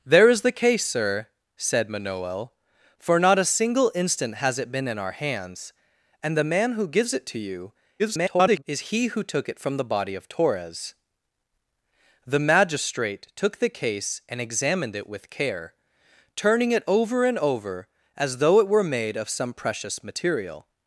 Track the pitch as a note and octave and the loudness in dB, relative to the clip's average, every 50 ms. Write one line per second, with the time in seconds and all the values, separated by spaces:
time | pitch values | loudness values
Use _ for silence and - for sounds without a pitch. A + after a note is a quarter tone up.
0 | _ B2+ D3 F3 G#3+ A#3+ B3 G#3+ - B3+ B3 - A#3 A#3+ A#3+ G#3 - - - A#2+ | _ 6 8 8 8 8 6 4 2 -2 0 2 2 2 2 2 -2 -4 -2 -2
1 | A2 G2+ G2 G#2 A2 _ _ _ _ _ _ _ - - - A#2+ A2 G2+ G#2+ G#2 | 0 0 -2 -2 -6 _ _ _ _ _ _ _ -4 0 0 0 0 0 -4 -6
2 | G2+ G2 F#2+ F#2 F2+ F2+ F#2 G2 A#2 B2 _ _ _ _ _ _ _ _ _ _ | -4 -4 -4 -4 -6 -6 -6 -6 -8 -10 _ _ _ _ _ _ _ _ _ _
3 | - - E3+ E3+ F3+ F#3 G3 F#3+ F#3 - - - A3+ A#3 A#3+ C4+ C4 A3+ - F3+ | 0 2 2 4 6 6 6 4 4 0 0 0 0 0 2 2 2 2 2 0
4 | F3+ F3+ - - C#3+ A#2 G#2+ A2 C#3 C3 B2+ C3 B2 A#2+ B2+ C3+ C3+ B2+ A2 G#2+ | -2 -2 -2 -2 -4 -6 -4 -2 -2 -2 0 -2 -6 -4 -4 -4 -4 -4 -4 -4
5 | G2 F#2 F#2 - D3 C#3+ B2+ G#2 F#2 F2+ F#2 - - - _ _ _ _ _ _ | -6 -6 -6 -4 -4 -4 -4 -4 -8 -10 -12 -14 -16 -18 _ _ _ _ _ _
6 | _ _ _ _ - D#3 D#3+ D3+ D3 D3+ E3 F#3 A3 B3+ A#3+ G#3+ G#3 D#3+ C#3 G3 | _ _ _ _ -6 -2 0 0 0 2 0 0 0 0 -2 -4 -4 0 0 0
7 | A#3 A#3+ - - _ - - A#2 G#2 G2 F#2+ F2+ F2+ G2+ _ _ _ _ _ _ | 0 0 -2 -6 _ -8 -8 -8 -8 -6 -8 -10 -10 -14 _ _ _ _ _ _
8 | G#3 G#3+ A3 D#3 E3+ F#3+ - F3+ F#3 G#3+ G#3+ D#3 - - D3 - - - G#3+ A3+ | -4 -2 0 -2 -2 0 4 4 4 4 4 0 0 -8 -8 -8 -6 -4 -2 -2
9 | B3 A3+ - A3 G3 - - C#3+ - - - - - C#3 C#3 C3+ C3 A2+ A2+ G2+ | -2 0 -2 -4 -6 -2 -4 -4 -4 -4 -10 -6 -6 -6 -4 -4 -4 -2 -2 -2
10 | G2 G2 F#2+ F#2 - _ - - E3 D3 G#2+ F2+ F2 E2+ E2+ - - - - _ | -2 -4 -6 -10 -10 _ -2 0 0 0 0 -2 -6 -10 -12 -12 -12 -14 -14 _
11 | _ _ _ _ _ _ _ _ _ _ _ _ _ _ _ _ _ _ _ _ | _ _ _ _ _ _ _ _ _ _ _ _ _ _ _ _ _ _ _ _
12 | _ _ _ _ _ B2+ C3+ D3 D3 D3+ D#3+ F3+ G3+ F3 D3+ C3+ - - - C3+ | _ _ _ _ _ -2 0 0 4 6 6 6 6 4 0 -4 -4 -6 -4 -2
13 | A#2 G#2 G2+ - - _ _ - - G#3 - _ B3 A3+ - - C#3+ A#2 G#2 G2+ | -2 -2 -4 -6 -12 _ _ -2 -2 -2 0 _ -2 -2 -2 -2 -4 -2 -2 -2
14 | - - - - _ _ B2+ B2 A#2+ A2+ A2+ A2+ C3+ C#3 F3+ F#3+ D#3 A2+ G2 G#2 | -6 -8 -8 -10 _ _ -8 -8 -8 -6 -4 -2 0 0 0 0 -2 -4 -6 -10
15 | - - G#2 G2+ - _ - - D3 B2+ G2+ F2 E2 E2+ _ _ _ _ _ _ | -10 -10 -12 -12 -12 _ -6 -4 -4 -2 -2 -6 -10 -12 _ _ _ _ _ _
16 | _ _ _ _ _ _ _ - - G#3 A3+ A#3 A#3+ A#3+ A#3 G#3+ - - F#3+ A3 | _ _ _ _ _ _ _ 0 2 2 2 4 2 2 0 0 2 2 2 2
17 | A#3 G#3 B3 B3 B3 B3 A#3+ F#3+ D3+ D3 C3 A2+ G2+ G2+ F#2 F2+ F#2 _ _ _ | 2 2 0 0 0 0 0 0 0 0 0 0 -4 -6 -8 -8 -10 _ _ _
18 | _ _ _ - C#3+ C#3 B2+ B2 D3 D#3 F#3+ A3 G#3 G3 G#3 G#3+ G3 E3 C3+ A#2 | _ _ _ -4 -4 -4 0 2 4 6 8 6 6 6 2 2 2 2 0 -2
19 | A2+ A2 G#2 A2 G#2+ - - - C3 B2 A#2+ - - B2+ G#2+ - - G#2 - - | -2 -2 -4 -4 -6 -6 -4 -6 -6 -6 -6 -4 -4 -4 -4 -4 -8 -10 -10 -10
20 | - G#2 - - - F3 E3 A#2+ G2 F2 D#2 D2+ _ _ _ _ _ | -10 -12 -10 -4 -2 0 -2 -2 -4 -6 -10 -14 _ _ _ _ _